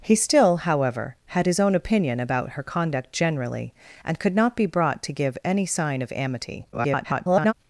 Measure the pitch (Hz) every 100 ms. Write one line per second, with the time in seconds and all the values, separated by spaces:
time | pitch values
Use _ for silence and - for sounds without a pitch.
0 | - 220 - 294 208 175 175 147 131 120
1 | 117 - _ 180 180 180 202 185 - 220
2 | 156 120 123 127 123 - - 175 165 135
3 | - - 165 147 120 117 120 _ - -
4 | - 165 202 190 233 - 202 175 160 -
5 | - 143 139 123 - 196 185 - 151 131
6 | 127 - 135 123 - 101 - - 147 139
7 | - 131 180 185 131 -